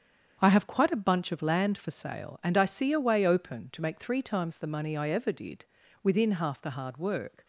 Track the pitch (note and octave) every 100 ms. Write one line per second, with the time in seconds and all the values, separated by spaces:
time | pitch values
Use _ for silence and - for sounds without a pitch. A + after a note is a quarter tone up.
0 | _ _ _ _ F#3+ G3+ - - D4 C4
1 | F#3+ F3+ F3 E3 D#3 E3+ G3+ G3 - -
2 | - - G2+ - F3 F#3 F#3+ - C4+ D#4
3 | B3 G#3+ F#3 F3+ - B2 E3+ - D#3+ -
4 | - B3+ C4 G3+ E3 - D#3 D3+ D#3 D3+
5 | D3+ F3+ B3 D3+ - - - _ _ _
6 | G3 F#3+ A3+ F3 D#3+ C3+ D#3 C3 C3 B2
7 | F#3 E3+ G#2 _